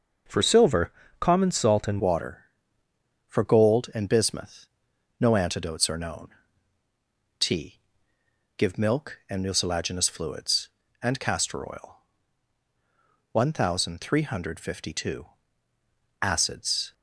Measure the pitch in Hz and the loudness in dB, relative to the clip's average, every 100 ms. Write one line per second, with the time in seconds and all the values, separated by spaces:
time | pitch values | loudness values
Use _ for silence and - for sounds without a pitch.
0 | _ _ _ 104 98 220 208 87 87 _ | _ _ _ 0 4 6 6 4 -2 _
1 | - _ - 185 190 - 113 107 - 101 | -20 _ 2 4 2 2 2 2 2 0
2 | 95 82 64 - _ _ _ _ _ _ | 0 0 -2 -12 _ _ _ _ _ _
3 | _ _ _ - 104 113 110 113 - 113 | _ _ _ -2 4 6 6 4 -2 -6
4 | 101 117 104 - - - - _ _ _ | 2 2 2 -4 -12 -20 -20 _ _ _
5 | _ _ 120 110 90 - 85 80 - 82 | _ _ 2 4 2 -4 -8 -4 -4 -2
6 | 85 76 - _ _ _ _ _ _ _ | -6 -10 -16 _ _ _ _ _ _ _
7 | _ _ _ _ - 87 67 _ _ _ | _ _ _ _ -2 -2 -4 _ _ _
8 | _ _ _ _ _ - - - 107 135 | _ _ _ _ _ -2 -2 2 0 0
9 | - - _ 98 95 92 92 87 - 90 | -4 -20 _ -6 -2 -2 -2 -2 -4 -2
10 | - - 80 - - - - _ _ _ | -4 -2 -8 -6 -4 -4 -4 _ _ _
11 | 120 135 - 87 - 71 - - - - | -4 -2 -2 -2 -4 -6 -10 -12 -16 -20
12 | _ _ _ _ _ _ _ _ _ _ | _ _ _ _ _ _ _ _ _ _
13 | _ _ _ 110 135 156 98 90 - 85 | _ _ _ 0 0 0 -2 0 -4 -8
14 | - 147 151 92 85 82 - - - - | -2 -2 -2 -6 -6 -8 -8 -8 -8 -6
15 | - 65 - _ _ _ _ _ _ _ | -6 -8 -12 _ _ _ _ _ _ _
16 | _ _ 98 90 - 85 - - - _ | _ _ -2 0 -2 -4 -6 -6 -6 _